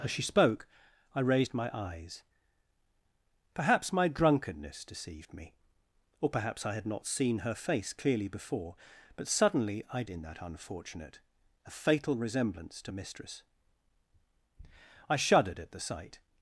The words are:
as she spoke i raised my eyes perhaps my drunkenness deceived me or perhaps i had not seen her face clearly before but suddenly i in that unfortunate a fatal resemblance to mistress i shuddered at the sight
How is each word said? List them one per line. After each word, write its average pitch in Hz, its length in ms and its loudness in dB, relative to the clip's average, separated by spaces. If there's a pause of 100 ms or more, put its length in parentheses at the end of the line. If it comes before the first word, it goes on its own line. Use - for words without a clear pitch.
as 127 60 -2
she - 120 -2
spoke 135 460 4 (460)
i 143 60 -2
raised 131 340 4
my 120 200 -2
eyes 87 500 -8 (1300)
perhaps 190 400 2
my 180 140 4
drunkenness 135 760 2
deceived - 500 -12
me 80 200 -12 (680)
or 151 80 2
perhaps 110 360 -2
i 107 80 -2
had 104 120 -6
not 107 200 -4
seen 120 340 2
her 113 140 -2
face 123 400 -2
clearly 113 340 0
before 92 480 -6 (400)
but - 120 -6
suddenly 113 640 4
i 127 160 -2
in 87 140 -8
that 80 180 -12
unfortunate 85 800 -10 (460)
a - 40 -14
fatal 151 460 2
resemblance 110 680 -2
to - 100 -10
mistress - 540 -12 (1700)
i 151 60 4
shuddered 131 440 4
at 82 120 -12
the 90 80 -12
sight 90 400 -10 (220)